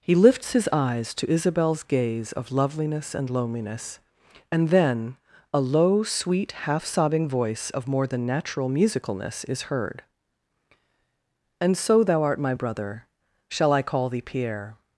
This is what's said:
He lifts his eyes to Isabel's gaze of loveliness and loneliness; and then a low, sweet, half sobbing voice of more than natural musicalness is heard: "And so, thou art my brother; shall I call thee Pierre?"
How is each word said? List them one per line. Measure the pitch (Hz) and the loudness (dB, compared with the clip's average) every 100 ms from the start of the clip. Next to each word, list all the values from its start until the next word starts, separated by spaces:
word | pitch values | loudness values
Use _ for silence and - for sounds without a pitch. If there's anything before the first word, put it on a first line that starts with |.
He | - | 4
lifts | 175 220 262 - | 8 8 6 0
his | 247 - | 0 2
eyes | 156 135 120 113 | 0 0 -2 -4
to | - - | -6 0
Isabel's | 160 185 170 160 160 | 0 2 2 0 0
gaze | - 135 120 113 107 | 0 0 0 -2 -6
of | - 117 | -8 -2
loveliness | 131 139 156 156 151 147 | 0 0 0 -4 -4 -6
and | - 131 | -6 -2
loneliness; | 127 120 117 104 113 - - _ _ _ - _ | -2 -2 -4 -6 -8 -12 -16 _ _ _ -20 _
and | 165 160 | 0 4
then | 185 151 117 113 131 _ - _ | 4 4 0 -4 -10 _ -20 _
a | 143 | -2
low, | 127 151 180 202 | 2 4 4 2
sweet, | 214 - 175 180 208 - | 0 -4 -2 -2 -2 -8
half | 151 151 | -4 -4
sobbing | - - 151 160 160 | -2 0 2 0 0
voice | 131 113 110 - | 0 -2 -4 -6
of | 139 127 | -8 -2
more | 135 135 | -2 -2
than | 123 120 | -2 -2
natural | 139 - - 131 | -4 -4 -4 -2
musicalness | 139 214 127 - 98 - - | 2 2 0 -6 -6 -8 -10
is | - 123 | -8 -8
heard: | - 135 101 - _ _ _ _ _ _ _ _ _ _ _ _ _ _ _ _ | -4 -4 -4 -10 _ _ _ _ _ _ _ _ _ _ _ _ _ _ _ _
"And | 180 185 | 0 0
so, | - 220 | 4 4
thou | 196 165 | 4 2
art | 147 139 | 2 0
my | 139 | -2
brother; | 123 123 110 101 110 _ _ _ _ _ | -2 -4 -4 -8 -10 _ _ _ _ _
shall | - 151 | 0 4
I | 143 | 4
call | 131 139 127 | 2 -2 -2
thee | 123 | -4
Pierre?" | - 131 117 104 104 107 _ | -6 -6 -4 -6 -10 -16 _